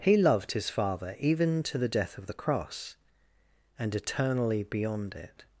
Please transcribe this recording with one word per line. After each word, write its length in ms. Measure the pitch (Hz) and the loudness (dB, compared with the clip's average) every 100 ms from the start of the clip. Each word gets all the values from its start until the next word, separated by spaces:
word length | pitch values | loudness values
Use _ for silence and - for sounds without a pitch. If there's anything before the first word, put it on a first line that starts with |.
He 160 | 190 208 | 6 6
loved 360 | 175 107 - | 6 4 0
his 180 | 110 - | -4 -2
father 440 | - 101 92 90 98 | -2 -2 -2 -8 -2
even 420 | 147 160 165 160 | 0 2 2 0
to 160 | 151 135 | -2 -2
the 100 | 120 | 0
death 300 | 113 90 - | 0 -2 -6
of 80 | |
the 80 | 95 | -10
cross, 640 | - - 127 - - - - _ _ _ _ _ _ _ - | -6 -2 -2 -4 -12 -12 -16 _ _ _ _ _ _ _ -6
and 160 | 113 | -4
eternally 680 | 104 - - 131 127 117 110 | -2 -4 -2 0 2 2 0
beyond 500 | 101 107 107 107 101 | -2 -2 -2 -4 -6
it. 320 | - - - - _ | -10 -14 -18 -20 _